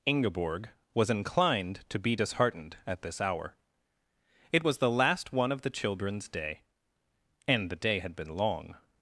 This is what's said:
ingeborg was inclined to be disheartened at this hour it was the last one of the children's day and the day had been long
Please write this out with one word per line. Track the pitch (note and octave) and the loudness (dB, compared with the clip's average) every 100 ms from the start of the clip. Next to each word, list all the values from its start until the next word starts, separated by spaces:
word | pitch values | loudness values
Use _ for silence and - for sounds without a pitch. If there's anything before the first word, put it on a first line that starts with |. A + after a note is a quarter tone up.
| - | 2
ingeborg | C#3+ A2+ F2 E2 E2+ A2+ _ _ | 2 2 0 -2 -4 -8 _ _
was | A#2 A2 | 2 4
inclined | G#2+ G#2 - F3+ A#2 F2+ F#2+ - | 2 2 2 4 2 -2 -8 -6
to | G#2+ | -2
be | A2+ | 0
disheartened | A2+ G#2 - B2 E2+ D#2 - - | 0 0 2 2 0 -14 -12 -8
at | F#2 | -6
this | F2 - | -6 -4
hour | G2 E2+ E2 _ _ _ _ _ _ _ _ _ _ | -2 -2 -6 _ _ _ _ _ _ _ _ _ _
it | E3 | 2
was | D#3+ C3 | 2 2
the | B2 | 2
last | A#2+ C3 F3+ - | 4 2 2 -2
one | C3 B2 | 0 0
of | C#3 | 0
the | C3+ | -4
children's | - G#2+ F#2+ G2+ G#2 - | -2 -2 -2 -2 -4 -6
day | F2+ D#2 D#2 _ _ _ _ _ _ _ _ - | -6 -6 -8 _ _ _ _ _ _ _ _ 0
and | A#2+ F2+ | 2 0
the | F2 | -2
day | A2+ G2+ | 0 0
had | F2+ E2+ | -2 -8
been | D#2 E2 | -8 -2
long | G#2+ E2 D2+ - _ _ | -2 -2 -8 -18 _ _